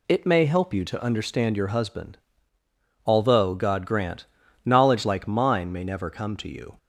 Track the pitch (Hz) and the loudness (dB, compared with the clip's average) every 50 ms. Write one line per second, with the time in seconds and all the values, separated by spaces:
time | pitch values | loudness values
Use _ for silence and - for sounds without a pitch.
0 | _ - 170 185 - 180 170 165 160 143 160 180 180 185 - 98 90 - - - | _ 0 -2 0 2 2 4 4 4 4 2 0 0 0 -2 -4 -4 -4 -6 -6
1 | - 120 117 110 107 - - 127 117 110 107 101 98 95 101 117 113 101 _ - | -2 -2 -2 -2 -4 -4 -2 -2 0 0 0 -2 -2 -2 -2 -4 -4 -4 _ -12
2 | - - - _ _ _ _ _ _ _ _ _ _ _ _ _ _ _ _ _ | -12 -12 -18 _ _ _ _ _ _ _ _ _ _ _ _ _ _ _ _ _
3 | _ - 110 110 101 127 123 110 98 92 92 92 110 101 98 95 92 - 113 107 | _ 2 2 2 4 4 4 4 4 2 -2 -2 -2 -2 -2 -2 -4 -2 -2 -2
4 | 95 87 85 - - _ _ _ _ _ _ _ _ 120 127 127 135 135 123 107 | -2 -4 -8 -10 -14 _ _ _ _ _ _ _ _ 4 6 6 6 6 4 2
5 | - 110 98 92 - - 104 113 127 135 120 95 87 87 90 87 92 92 95 92 | 0 -2 -2 -2 -4 -4 -2 0 0 0 0 0 -2 -6 -8 -8 -6 -6 -6 -6
6 | 95 - - - 107 104 104 - - 80 - - - - - _ _ | -8 -10 -8 -8 -8 -8 -8 -8 -10 -14 -12 -14 -16 -16 -20 _ _